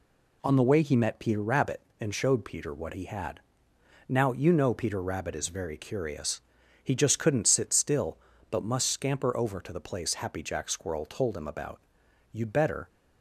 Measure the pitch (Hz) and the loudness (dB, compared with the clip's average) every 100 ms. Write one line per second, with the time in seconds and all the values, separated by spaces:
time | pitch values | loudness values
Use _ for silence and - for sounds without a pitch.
0 | _ _ _ _ 139 135 120 151 143 127 | _ _ _ _ 4 6 8 6 6 4
1 | 110 - 120 104 104 139 120 - _ _ | 4 0 -2 0 2 2 0 -4 _ _
2 | 107 - 131 131 - 82 80 73 82 95 | -6 -2 0 0 -2 -10 -8 -8 -8 -8
3 | 87 104 80 65 _ _ _ _ _ - | -8 -8 -8 -10 _ _ _ _ _ -20
4 | - 131 135 127 151 170 135 107 117 101 | -2 2 2 4 4 6 4 2 -2 -2
5 | 92 92 85 78 80 92 87 76 - 104 | -2 -2 -4 -6 -6 -6 -6 -8 -8 -6
6 | 80 73 - - _ _ _ _ - 127 | -6 -4 -6 -6 _ _ _ _ -2 2
7 | 139 - 165 131 - - - - - 143 | 2 4 4 4 4 2 2 0 2 0
8 | 85 - _ _ _ 107 101 123 - - | 0 -6 _ _ _ -4 0 0 0 -2
9 | 135 139 131 117 117 95 - 85 - 98 | -2 0 0 0 -2 -4 -10 -12 -8 -6
10 | 78 - 110 - 76 80 - - 85 78 | -4 -4 -6 -6 -4 -6 -4 -6 -4 -4
11 | 76 - 127 92 76 76 69 - _ _ | -6 -2 -2 -2 -8 -8 -10 -12 _ _
12 | _ _ _ 107 113 135 156 71 - _ | _ _ _ -6 -2 0 0 -2 -10 _
13 | _ _ | _ _